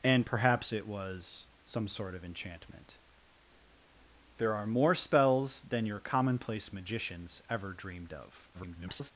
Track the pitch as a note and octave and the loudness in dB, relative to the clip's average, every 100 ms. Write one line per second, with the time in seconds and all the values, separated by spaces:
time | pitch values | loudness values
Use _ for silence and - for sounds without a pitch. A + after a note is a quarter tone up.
0 | C3+ B2+ A#2 A2+ B2+ B2 - A2 G#2+ G2+ | 6 6 4 4 4 4 0 -4 -4 -6
1 | F#2+ F#2 F2 - - - - A#2 G#2 - | -6 -8 -8 -12 -14 -20 -8 -4 -4 -4
2 | F#2+ F2+ F2 F2 F#2 E2+ - - - - | -6 -8 -10 -10 -10 -12 -16 -20 -20 -20
3 | - - - - _ - - - - - | -20 -20 -20 -20 _ -20 -20 -20 -20 -20
4 | - - - - A2+ G#2+ G#2 A#2 D3+ F3+ | -20 -20 -20 -2 0 0 0 4 4 4
5 | - D3 C3+ C3 C3+ - - A#2+ A2 G#2 | 4 6 8 6 2 -6 -4 -2 -2 -4
6 | - C3 C3 B2 - G#2+ - G2 F2+ A2 | 0 2 4 2 -2 -6 -6 -10 -6 -4
7 | - F2 E2+ - - A#2 G2 F2+ G2 F2+ | -4 -8 -10 -12 -6 -6 -4 -8 -10 -10
8 | E2+ D2+ A1 - - F2 F2+ E2 F2 - | -10 -12 -14 -20 -20 -12 -12 -10 -8 -8
9 | D3 | -8